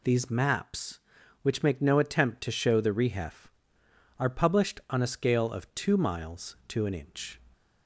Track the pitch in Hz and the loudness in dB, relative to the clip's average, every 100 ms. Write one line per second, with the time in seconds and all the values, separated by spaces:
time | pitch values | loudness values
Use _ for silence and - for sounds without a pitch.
0 | - 123 123 117 139 131 - - - - | 2 0 0 -2 0 0 -4 -10 -10 -14
1 | _ _ - _ 139 135 156 127 143 143 | _ _ -20 _ -2 2 0 2 2 4
2 | 143 - 127 101 - - 123 110 107 101 | 2 2 0 -2 -8 -2 2 4 2 0
3 | 123 95 78 - - _ _ _ _ _ | -2 -2 -8 -12 -20 _ _ _ _ _
4 | _ - 127 131 170 202 196 - - 127 | _ -4 -4 2 2 2 0 -6 -6 -2
5 | 123 - 127 120 113 107 - - - 202 | -2 0 0 2 0 -6 -10 -6 0 2
6 | 131 85 80 85 - - - 117 104 90 | 2 -2 -8 -12 -16 -18 -6 -2 -2 -4
7 | 71 - - - - _ _ _ | -10 -14 -14 -16 -20 _ _ _